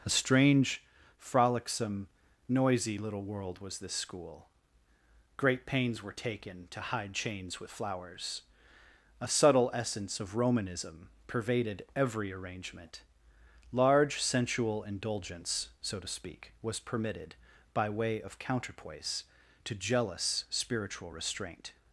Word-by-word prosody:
A 105 - -5
strange, 135 +3 +6 0.4
frolicsome, 120 -5 +2 0.4
noisy 125 -4 +4
little 105 -1 -5
world 100 -3 -7
was 95 -2 -7
this - - -8
school: - - -6 0.9
great 130 -1 +3
pains 120 -4 +1
were 100 -1 -10
taken 100 -4 -8
to - - -9
hide 105 -6 -4
chains 95 -4 -4
with - - -13
flowers: 90 -1 -6 0.8
a - - -5
subtle 130 -5 +8
essence 110 -5 -3
of 105 0 -7
Romanism 95 -8 0 0.2
pervaded 120 -4 -1
every 110 -8 0
arrangement: 90 -1 -11 0.7
large 140 +3 +6
sensual 120 -4 +2
indulgence 100 -4 -4
(so - - -3
to - - -14
speak) - - -8
was 115 -1 -3
permitted 110 -7 -5 0.4
by 110 - +3
way 110 +1 -1
of 95 -1 -13
counterpoise 130 -2 -4 0.4
to - - -4
jealous 110 - +1
spiritual 100 - -2
restraint. 80 0 -6
110 Hz, 115 wpm, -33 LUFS, 95-125 Hz, 0.9 s, subtle